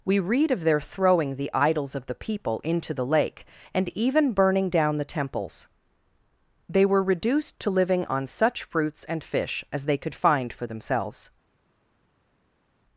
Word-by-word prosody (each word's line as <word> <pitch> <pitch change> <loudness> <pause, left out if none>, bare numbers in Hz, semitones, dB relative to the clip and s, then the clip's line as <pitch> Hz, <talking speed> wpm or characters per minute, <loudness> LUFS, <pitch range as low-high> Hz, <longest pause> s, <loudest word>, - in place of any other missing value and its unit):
We 195 +1 +2
read 235 - +1
of 255 -9 0
their 160 -2 +2
throwing 170 -4 +1
the 140 +1 -5
idols 150 -3 +2
of 135 -2 -7
the 125 - -6
people 205 - -5
into 165 0 -1
the 130 -3 -3
lake 150 +3 0 0.3
and 185 -1 0
even 265 +6 +1
burning 190 -1 +3
down 155 -3 +1
the 145 - -3
temples. 145 -3 -3 1.0
They 195 0 +4
were 195 0 +3
reduced 225 - 0
to - - +2
living 185 -2 +1
on 135 0 -3
such 225 - +3
fruits 155 -2 -1
and 160 -2 -6
fish - - -3
as 145 -1 -2
they 145 -2 +1
could 160 - -8
find 130 -5 +2
for 120 - -8
themselves. 110 -2 0
165 Hz, 160 wpm, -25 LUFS, 145-195 Hz, 1.0 s, They